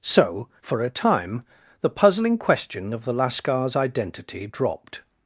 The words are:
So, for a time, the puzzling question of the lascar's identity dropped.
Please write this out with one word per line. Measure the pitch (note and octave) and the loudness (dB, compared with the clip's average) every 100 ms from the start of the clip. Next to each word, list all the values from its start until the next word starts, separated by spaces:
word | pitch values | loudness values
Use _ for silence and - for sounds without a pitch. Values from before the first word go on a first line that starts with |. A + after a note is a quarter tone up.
So, | - - G2+ F#2 - _ | 4 4 4 0 -10 _
for | - A#2 | -4 -2
a | B2 | -2
time, | - A3+ C3+ F2+ A#2+ - _ _ _ | 0 2 2 0 -8 -10 _ _ _
the | D#3+ | -4
puzzling | - G3+ F#3+ A3+ A3+ | 4 4 6 0 0
question | - B2+ - - G2 | 2 0 0 -8 -6
of | A#2 | -6
the | B2 | -4
lascar's | A#2+ B2+ - - C3 C3 C3+ | -2 -2 -2 -2 -2 0 0
identity | C3+ B2+ F#2+ - - G2 | -2 -2 -4 -8 -14 -12
dropped. | G#2 - B2 D#2+ _ - _ _ | -12 -4 -4 -4 _ -20 _ _